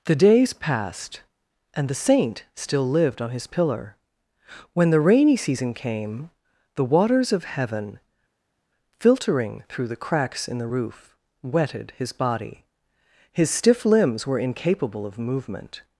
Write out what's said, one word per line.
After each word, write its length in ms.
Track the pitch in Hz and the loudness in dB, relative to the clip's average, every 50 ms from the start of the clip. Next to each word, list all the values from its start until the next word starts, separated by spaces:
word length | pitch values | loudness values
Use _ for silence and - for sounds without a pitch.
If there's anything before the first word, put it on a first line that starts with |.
| _ | _
The 100 | - 160 | 0 2
days 360 | 135 180 208 220 240 262 247 - | 6 6 6 8 6 4 2 -2
passed, 680 | _ - 156 139 113 104 90 - - - - - - _ _ _ _ _ _ _ _ _ _ _ | _ -4 -2 -2 -2 -2 -6 -8 -12 -14 -16 -16 -20 _ _ _ _ _ _ _ _ _ _ _
and 120 | 156 143 | -6 -4
the 140 | 123 139 - | -4 -4 -2
saint 440 | - - 269 277 175 117 101 - - _ _ | 2 4 4 4 4 0 -4 -10 -16 _ _
still 340 | - - - - 139 135 127 | -14 -6 -4 -2 -2 0 0
lived 320 | 135 165 170 139 120 - | 2 2 2 0 0 -4
on 80 | 120 117 | -8 -6
his 160 | 123 123 - | -6 -8 -10
pillar. 520 | - - 175 175 151 117 - 120 107 - _ _ _ _ _ _ _ _ _ _ - - - - _ _ | -6 -2 -2 0 0 -2 -4 -8 -14 -20 _ _ _ _ _ _ _ _ _ _ -20 -20 -20 -20 _ _
When 160 | 175 175 165 | 2 2 4
the 100 | 160 156 | 4 4
rainy 360 | 151 175 220 269 294 302 277 | 6 6 6 6 6 4 4
season 400 | 220 - - 135 - 131 123 113 | 2 0 -4 -2 -2 -4 -6 -6
came, 560 | - - 123 113 107 107 104 107 120 151 170 _ _ _ _ _ _ _ _ _ | -6 -6 -6 -6 -4 -6 -8 -8 -10 -12 -14 _ _ _ _ _ _ _ _ _
the 100 | - 135 | -4 0
waters 460 | 120 143 170 202 226 254 262 254 - | 2 4 4 4 4 2 2 2 0
of 120 | 214 175 - | -2 -4 -4
heaven, 560 | - - 143 131 113 110 107 104 104 101 - _ _ _ _ _ _ _ _ _ _ _ _ _ _ _ _ _ _ _ _ | -8 -6 -4 -4 -4 -4 -6 -6 -8 -12 -18 _ _ _ _ _ _ _ _ _ _ _ _ _ _ _ _ _ _ _ _
filtering 640 | - 233 254 254 - - 160 131 113 101 110 - - | 4 4 4 4 0 -2 0 0 -2 -4 -8 -12 -16
through 200 | _ - - 127 | _ -8 -8 -6
the 80 | 110 117 | -6 -6
cracks 520 | - - - 170 151 135 120 - - - | -10 -4 -2 -2 0 -2 -2 -4 -10 -8
in 120 | - - 120 | -6 -6 -6
the 80 | 117 | -6
roof, 500 | 117 123 127 117 110 - - _ _ _ _ _ _ _ _ | -4 -4 -4 -4 -6 -8 -16 _ _ _ _ _ _ _ _
wetted 500 | - 127 127 165 156 - - 107 113 - - | -10 -4 -2 -2 -2 -2 -6 -12 -12 -14 -8
his 160 | _ 131 120 | _ -8 -8
body; 540 | - _ 139 123 117 107 - 55 - _ _ _ _ _ _ _ _ _ _ _ _ _ _ _ | -4 _ -2 -2 -2 -4 -6 -12 -14 _ _ _ _ _ _ _ _ _ _ _ _ _ _ _
his 200 | _ - 165 147 | _ 0 0 0
stiff 340 | - - - 233 240 240 - | 0 2 4 4 4 4 4
limbs 400 | 220 214 220 196 135 110 110 - | 4 4 4 4 2 0 -4 -4
were 140 | 139 135 113 | -4 -2 -2
incapable 680 | 123 127 120 - - 170 196 196 151 117 104 107 104 | -2 -4 -4 -2 -2 -2 0 0 -2 -6 -6 -8 -8
of 140 | 104 98 117 | -8 -8 -6
movement. 640 | 117 120 131 135 127 - 98 - - - - - _ _ _ | -6 -4 -4 -4 -6 -8 -12 -12 -12 -14 -20 -20 _ _ _